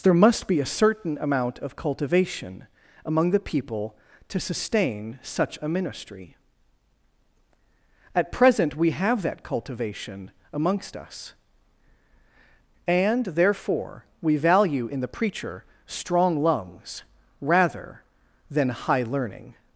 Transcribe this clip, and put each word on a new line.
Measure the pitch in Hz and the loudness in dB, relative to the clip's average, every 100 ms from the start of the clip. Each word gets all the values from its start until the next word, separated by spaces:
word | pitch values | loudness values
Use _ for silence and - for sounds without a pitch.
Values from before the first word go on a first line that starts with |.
There | 190 | 6
must | 175 214 226 - | 8 6 6 0
be | 165 | 0
a | |
certain | 131 - 220 214 170 147 | 0 2 2 2 -6 -4
amount | 147 139 123 - | 0 0 -2 -4
of | 139 - | -10 -6
cultivation | 156 135 135 180 185 - 101 92 - _ _ - | -4 -4 0 2 0 -4 -12 -14 -18 _ _ -14
among | - 156 175 | -2 0 2
the | 196 | 0
people, | 202 147 120 107 107 _ _ - _ | 0 -4 -2 -6 -6 _ _ -20 _
to | 185 | -6
sustain | - - - 220 160 104 110 127 | -4 -8 -2 0 0 -2 -10 -12
such | - - 143 - | -10 -2 -2 -2
a | 151 | -4
ministry. | 180 170 - - 98 90 _ _ _ _ _ _ _ _ _ _ _ _ _ _ _ _ _ _ | -2 -4 -8 -14 -16 -16 _ _ _ _ _ _ _ _ _ _ _ _ _ _ _ _ _ _
At | 185 175 | -2 -2
present | - 254 226 151 147 | 4 6 6 0 2
we | 165 | 0
have | 135 196 240 | 2 0 0
that | 165 - | -2 -6
cultivation | - 127 - 120 110 101 - 98 92 _ _ | -4 -4 -4 -6 -6 -6 -12 -12 -14 _ _
amongst | 147 165 196 - 85 | -2 -2 -2 -6 -14
us; | 71 - - _ _ _ _ _ _ _ _ _ _ _ _ _ _ _ - | -14 -16 -18 _ _ _ _ _ _ _ _ _ _ _ _ _ _ _ 0
and, | 180 196 247 | 2 2 0
therefore, | 226 156 185 202 - 147 95 104 _ _ | 0 4 4 2 -2 -2 -4 -12 _ _
we | 160 151 | 0 2
value | 160 185 202 139 117 | 4 4 4 0 -2
in | 135 | -4
the | 123 | -6
preacher | - 220 - 110 90 _ _ _ | -2 -4 -4 -10 -10 _ _ _
strong | - - 175 180 156 | -12 0 2 2 2
lungs | 160 131 92 92 - - - _ _ _ | 2 0 -4 -16 -16 -16 -18 _ _ _
rather | 143 175 175 92 - - _ _ _ _ _ | 2 4 4 0 -14 -18 _ _ _ _ _
than | 147 131 | 0 0
high | 113 - 135 | -2 0 0
learning. | 117 139 117 98 113 - _ | 2 -2 -4 -8 -18 -20 _